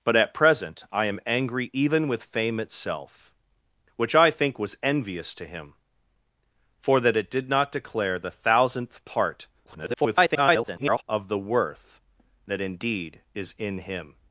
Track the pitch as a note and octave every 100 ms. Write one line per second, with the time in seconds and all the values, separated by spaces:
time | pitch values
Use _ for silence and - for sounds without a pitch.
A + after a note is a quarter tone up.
0 | - A2+ G#2 - D#3 D3 E2+ D#2 - G2+
1 | G#2+ G2+ - B2 C3 B2 B2 C3+ C#3+ D#3
2 | D3+ A#2 - A#2 A2+ A2+ G#2+ - F#2+ D#2
3 | C#2 - - _ _ _ _ _ _ -
4 | A#2 D#3 E3 - C#3+ - G2+ - C3+ D3
5 | G2+ F2 D#2 - D#2+ E2+ D2 D2 _ _
6 | _ _ _ _ _ _ _ _ - C3
7 | A#2+ A2 G2 C3 C3 C3+ C#3 C#3+ - A2
8 | G2 F#2 F2+ - A2+ A2+ B2+ B2+ A#2+ -
9 | - A#2 F#2 - - _ _ - D3+ -
10 | C3 G#2+ F3 D3+ C#3 D#3+ A#2 E2+ C#3 A2+
11 | - A2 F#2+ G#2 G2 A#2+ E2 C#2+ - -
12 | _ _ _ _ - G2 F#2+ F2 A#2 G#2
13 | D#2+ - _ G#2 F#2 - G#2+ F#2+ F2+ F#2
14 | D2+ _ _